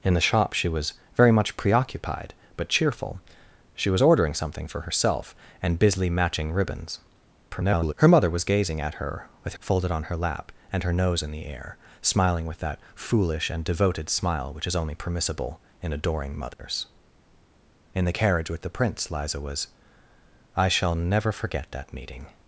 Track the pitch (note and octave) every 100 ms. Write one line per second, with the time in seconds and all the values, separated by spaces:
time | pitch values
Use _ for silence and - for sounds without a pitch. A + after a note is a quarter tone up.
0 | - F2 - A2+ - - F2 D#2+ D2+ -
1 | _ - A#2+ A2 G#2 - G2+ A2+ C3 -
2 | - D#2 - - - - E2+ - D#3 -
3 | G#2 F#2 - - - - _ - G2+ F#2
4 | C#3+ C#3 D#2 D#2+ D#2+ D2+ D#2 - - -
5 | A2+ C#2+ - - - - F2+ E2+ G#2+ F2+
6 | F#2 F2 F2 - D#2 F2 G2 - E2 -
7 | _ _ _ _ _ - F#2+ F2+ D#2+ -
8 | D#3 E3+ F2+ E2+ - G2+ F2+ D#2 D2 -
9 | C#2+ - - - - - - F#2 F2+ E2
10 | D#2 E2 E2+ - - - - F#2+ F2+ F2
11 | F#2 E2+ D2+ D2+ D2 C2 - - - -
12 | - G2+ F#2 F2 D#2+ D#2 D#2 - - -
13 | - A2+ F2 D#2 - E2 D#2+ E2+ G2 E2
14 | D2+ - F2+ D#2 C2 D2+ F2+ F2 D#2+ D2+
15 | - E2+ - D2+ B1 - _ _ E2+ D2+
16 | E2+ D#2 C#2 D2+ B1 - - - - _
17 | _ _ _ _ _ _ _ _ _ F#2+
18 | F2+ - G#2+ E2+ D#2+ E2 F2 - A#2+ -
19 | - D2+ D2+ D2 C#2+ C#2 - _ _ _
20 | _ _ _ _ _ - F#2 - F2+ E2
21 | E2+ G#2 A2 - - D2+ - C#2 C2+ C2
22 | B1 B1 C#2 -